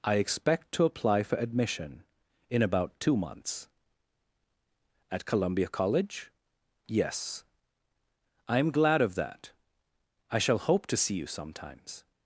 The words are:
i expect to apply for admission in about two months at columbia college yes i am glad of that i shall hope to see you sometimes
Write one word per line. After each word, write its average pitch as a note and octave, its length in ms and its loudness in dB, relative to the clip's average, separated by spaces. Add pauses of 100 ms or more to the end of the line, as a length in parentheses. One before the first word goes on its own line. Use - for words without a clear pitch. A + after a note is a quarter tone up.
i G#2 120 2
expect - 580 0
to E3+ 120 4
apply G#2 380 2
for A2 140 0
admission A#2 640 -2 (460)
in A#2+ 120 2
about F#2 380 2
two D3+ 160 4
months - 540 -6 (1400)
at F#2 140 -6
columbia F#2 420 2
college B2 640 -2 (560)
yes - 560 -2 (1040)
i A2+ 100 2
am D3+ 140 2
glad D3+ 300 4
of G2 140 0
that - 360 -6 (760)
i A2+ 100 0
shall A#2 180 4
hope F#3 300 0
to G2+ 100 0
see - 180 0
you E2 120 -4
sometimes D#2 760 -14 (220)